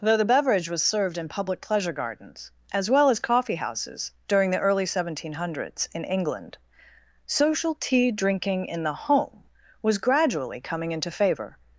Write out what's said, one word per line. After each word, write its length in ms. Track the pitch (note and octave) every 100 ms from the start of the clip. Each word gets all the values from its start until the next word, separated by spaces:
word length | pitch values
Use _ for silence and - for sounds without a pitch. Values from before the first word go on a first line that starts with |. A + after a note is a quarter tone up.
Though 140 | G#3 A3
the 80 |
beverage 420 | G#3 C4 C#4 G3 E3+
was 160 | E3
served 360 | - G#3+ F#3+ E3+
in 100 | E3
public 320 | - F#3+ F#3
pleasure 320 | - G#3+ F3+
gardens 560 | C#3 A#2+ G#2+ G2 - - _ _
as 160 | G3 F#3+
well 200 | C4+ C#4+
as 100 | A3+
coffee 420 | - A#3+ B3+ E3
houses 520 | A#2 A2+ - - - _ -
during 220 | G3+ F#3+
the 100 | F#3
early 260 | G3 G3 F#3
seventeen 480 | F#3+ E3+ D#3 D#3
hundreds 560 | D3 F3 D#3 F2 - -
in 140 | - -
England, 500 | F#3+ E3 G#2 D#2+ - _ _ - - _ _ -
social 480 | - D4+ D4+ E4
tea 360 | D4+ - B3+ B3
drinking 580 | G#3 G3 F#3+ G3 F#3 -
in 160 | E3
the 100 | D#3
home 500 | C#3+ - C#4 A#2+ - - _ _ _
was 160 | A3 G3+
gradually 640 | - C#4 D#4+ F3 B2+ A#2
coming 300 | - E3 E3
into 200 | D#3+ E3+
favor. 460 | - G3+ D#3+ A2 - _